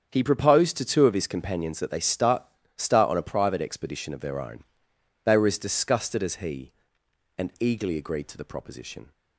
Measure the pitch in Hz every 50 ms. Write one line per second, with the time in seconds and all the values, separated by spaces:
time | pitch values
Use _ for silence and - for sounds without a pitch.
0 | _ _ - 131 123 139 143 117 127 151 156 156 170 156 - - 135 - - 151
1 | 143 120 98 98 - - - 90 85 - 92 87 82 80 78 - - - - 82
2 | - - - - 123 117 127 - - _ _ _ _ _ _ - - - 127 113
3 | 107 60 85 87 85 - - 104 101 101 92 82 - - - - - 71 73 -
4 | - 76 73 64 - 71 69 69 65 57 57 57 - _ _ _ _ _ _ _
5 | _ _ _ _ _ 110 110 107 107 104 101 - - 101 - - - - 131 113
6 | - - - 113 98 87 - - 95 82 71 67 65 - _ _ _ _ _ _
7 | _ _ _ _ _ _ _ - 92 90 _ _ 120 120 117 104 107 92 82 78
8 | 69 - 80 76 71 - - - 73 _ - 67 - - 64 62 62 - - 62
9 | 57 69 _ _ _ _ _